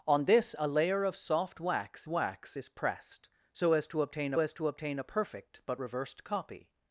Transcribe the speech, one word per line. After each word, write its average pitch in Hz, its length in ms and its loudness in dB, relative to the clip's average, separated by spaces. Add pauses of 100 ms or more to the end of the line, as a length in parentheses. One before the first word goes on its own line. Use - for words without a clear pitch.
On 147 180 6
this 214 320 4
a 151 100 0
layer 170 360 2
of 196 120 0
soft - 440 0
wax 156 480 -2
wax 143 500 -2
is 135 120 -6
pressed, - 600 -4 (240)
so 170 200 2
as 156 160 4
to 156 140 0
obtain 143 360 -2
as 156 160 2
to - 140 -2
obtain 143 320 -4
a 131 60 -6
perfect - 600 -4
but 127 160 -4
reversed 127 460 -6
copy. - 480 -6 (180)